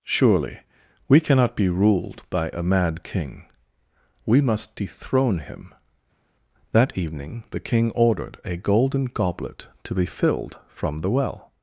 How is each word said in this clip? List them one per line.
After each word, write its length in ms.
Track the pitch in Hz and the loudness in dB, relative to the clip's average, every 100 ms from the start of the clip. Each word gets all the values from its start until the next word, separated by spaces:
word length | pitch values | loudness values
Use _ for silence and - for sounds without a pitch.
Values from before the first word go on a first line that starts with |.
Surely 560 | - - 123 92 64 - _ _ _ _ _ | -4 2 4 4 0 -8 _ _ _ _ _
we 120 | 147 | 2
cannot 360 | - 135 120 | 4 2 2
be 140 | - 95 | 2 0
ruled 540 | 87 107 95 - - - | 4 4 2 -2 -12 -6
by 200 | 87 82 | -4 -2
a 100 | - | -4
mad 400 | 87 95 90 80 | 0 2 2 -2
king. 420 | - 98 71 - - _ _ _ _ _ _ _ | -6 -6 -6 -10 -20 _ _ _ _ _ _ _
We 160 | - 127 | 2 4
must 340 | 135 107 - | 4 0 -4
dethrone 640 | - 98 - - 131 135 90 | -6 -8 -8 -2 0 2 0
him." 360 | 76 50 92 - _ _ _ _ _ _ _ _ _ | -4 -14 -16 -20 _ _ _ _ _ _ _ _ _
That 260 | 110 131 - | 2 2 0
evening 460 | 82 76 71 117 - | -4 -6 -8 -10 -10
the 120 | 92 | -10
king 300 | - 117 117 | -2 0 0
ordered 460 | 113 117 98 57 - | 2 0 0 -6 -10
a 120 | - 87 | -8 -6
golden 480 | 104 104 131 139 | 0 2 2 -2
goblet 640 | 127 - 92 - 65 - - _ | -4 -2 -2 -2 -8 -10 -20 _
to 100 | - | -6
be 100 | 95 | -2
filled 540 | 87 - 165 73 55 - _ | -2 0 0 0 -6 -14 _
from 320 | - 78 78 | -6 -4 -2
the 120 | 92 | -2
well. 400 | 127 117 - - _ | 0 -2 -6 -18 _